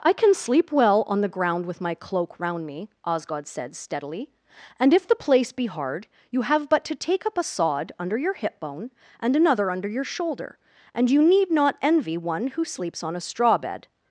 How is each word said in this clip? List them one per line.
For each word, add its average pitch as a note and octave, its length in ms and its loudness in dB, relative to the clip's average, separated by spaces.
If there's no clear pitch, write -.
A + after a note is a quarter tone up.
"I F#4 100 4
can G4+ 200 6
sleep C#4+ 380 2
well A3+ 360 4
on G3+ 140 0
the G3+ 60 0
ground F3 400 -2
with F3 120 -8
my E3+ 140 -4
cloak - 460 -4
round E3+ 260 -6
me," D3+ 240 -12
Osgod D#3+ 400 -4
said C#3 300 -10
steadily, D3+ 560 -10
"and D4+ 160 6
if F#4+ 120 2
the A#4 80 4
place C4 360 2
be B3 160 -4
hard D#3 400 -6
you B3+ 100 -2
have D4 280 0
but D4+ 160 2
to D#4+ 100 -8
take - 280 -4
up G#4+ 140 -4
a F4 60 -2
sod D#3 560 -2
under F#3 180 -4
your E4 160 -4
hip - 260 -8
bone D#3 300 -10
and C4 160 0
another C4 340 2
under F3+ 180 -4
your A3+ 160 -4
shoulder, - 540 -6
and A#3+ 160 2
you C#4+ 100 6
need F#4 300 4
not C#4+ 320 2
envy C4+ 340 0
one E3+ 300 -4
who D#4+ 180 -4
sleeps - 380 -8
on E3 120 -4
a F3 60 -6
straw A3+ 380 2
bed. G#2 300 -10